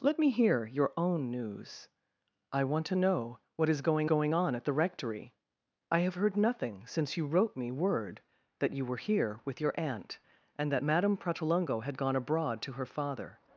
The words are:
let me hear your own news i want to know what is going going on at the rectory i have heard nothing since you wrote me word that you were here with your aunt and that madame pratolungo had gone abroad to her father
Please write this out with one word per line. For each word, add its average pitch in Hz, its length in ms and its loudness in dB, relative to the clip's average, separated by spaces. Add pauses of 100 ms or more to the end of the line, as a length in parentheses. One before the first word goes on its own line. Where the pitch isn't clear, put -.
let 302 140 2
me 311 140 4
hear 202 340 4
your 131 320 0
own 170 320 0
news 110 580 -8 (640)
i 135 120 2
want 151 240 0
to 190 80 0
know 165 420 0 (180)
what 156 140 2
is 147 120 2
going 156 280 2
going 151 280 4
on 165 220 2
at - 100 -4
the 143 80 0
rectory 131 640 -2 (560)
i 170 80 2
have 180 160 0
heard 185 200 0
nothing 127 520 0
since - 280 -2
you 156 120 -2
wrote 185 280 2
me 123 160 -4
word 127 520 -2 (360)
that 143 140 0
you 135 140 -2
were 123 100 -4
here 120 480 0
with 135 160 -6
your 151 180 -2
aunt 135 380 -6 (400)
and 147 160 -2
that 135 100 0
madame 180 360 2
pratolungo 160 640 0
had 131 160 -6
gone 135 180 0
abroad 135 460 0
to 131 120 -10
her 127 120 -6
father 127 540 -8 (180)